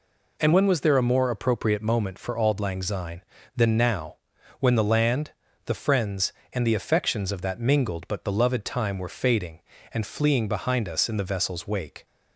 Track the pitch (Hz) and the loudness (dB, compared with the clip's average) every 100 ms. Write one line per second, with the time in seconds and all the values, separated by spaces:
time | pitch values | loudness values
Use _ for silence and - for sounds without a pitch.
0 | _ _ _ _ 151 175 196 170 156 139 | _ _ _ _ 4 4 4 2 4 4
1 | 123 127 127 113 - 120 110 104 107 117 | 4 2 0 0 0 0 0 0 0 0
2 | 98 92 - 117 110 101 101 95 92 98 | 0 -4 -6 0 0 0 -2 -2 -4 -4
3 | 85 87 _ - - - 117 110 120 95 | -6 -10 _ -20 -12 0 2 4 2 0
4 | 78 - _ _ - - 127 120 104 113 | -6 -14 _ _ -20 0 4 4 4 2
5 | 117 131 151 _ _ _ - 120 - 135 | 2 0 -6 _ _ _ -6 -4 2 2
6 | 107 98 - _ _ 127 117 107 - 165 | 0 -4 -6 _ _ -2 0 0 0 0
7 | - 110 95 95 92 92 117 147 110 85 | 0 -4 -4 -4 -4 -2 2 2 2 -4
8 | - 101 - 98 123 123 - 131 107 98 | -6 -4 -2 0 2 0 -4 -4 -2 -4
9 | 90 - 127 117 87 80 _ - - 117 | -6 -2 0 0 -2 -12 _ -20 -8 -6
10 | 104 - 147 135 107 104 - 127 95 80 | -6 -2 0 2 0 -2 -2 -2 -2 -4
11 | - 110 92 95 - 87 - 104 78 - | -2 -4 -2 -4 -4 -6 -4 -4 -4 -14
12 | _ _ _ | _ _ _